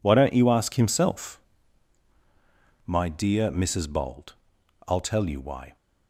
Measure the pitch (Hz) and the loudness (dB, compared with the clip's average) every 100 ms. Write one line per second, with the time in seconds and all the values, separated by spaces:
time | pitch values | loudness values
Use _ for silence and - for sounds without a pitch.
0 | 101 113 135 123 120 117 107 - 113 - | 6 6 6 4 4 4 0 0 0 2
1 | 175 - - - _ _ _ _ _ _ | 0 -2 -12 -18 _ _ _ _ _ _
2 | _ _ _ _ _ _ _ _ - 87 | _ _ _ _ _ _ _ _ -4 -2
3 | 87 78 101 104 110 82 92 95 73 76 | -2 -2 0 0 0 0 -2 -2 -4 -4
4 | 65 64 - _ _ _ _ _ - 92 | -6 -10 -20 _ _ _ _ _ -4 -4
5 | - 110 95 69 67 65 - _ _ _ | -2 -2 -2 -6 -10 -12 -14 _ _ _